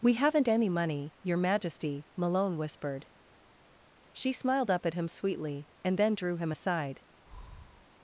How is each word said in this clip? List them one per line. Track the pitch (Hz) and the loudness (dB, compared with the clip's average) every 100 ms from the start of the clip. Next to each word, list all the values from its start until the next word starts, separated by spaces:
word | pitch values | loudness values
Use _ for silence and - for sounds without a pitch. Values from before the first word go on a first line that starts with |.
"We | 240 | 4
haven't | 226 285 302 233 | 4 4 4 4
any | 220 214 | 4 4
money, | 170 170 147 147 - | 2 0 -2 -6 -6
Your | 185 175 | -2 2
Majesty," | 180 208 170 - 151 143 - | 2 2 0 -4 -4 -4 -8
Malone | - 175 185 196 165 | -2 0 2 0 -2
whispered. | 156 - 147 135 - - - - - - - - - - - | -4 -4 -6 -6 -10 -20 -20 -20 -20 -20 -20 -20 -20 -20 -16
She | - 262 | -4 -4
smiled | 262 254 269 214 | 0 0 2 2
up | 180 | 2
at | 170 | 0
him | 165 165 | -2 -4
sweetly, | - 190 185 156 143 147 - | -2 -2 -2 -4 -6 -10 -6
and | 185 185 | -2 2
then | 214 | 2
drew | 214 180 170 | 2 -2 -2
him | 165 | -2
aside. | 156 196 170 143 135 - - - - - - - - - - | -2 -2 -2 -4 -8 -16 -20 -20 -18 -16 -18 -20 -20 -20 -20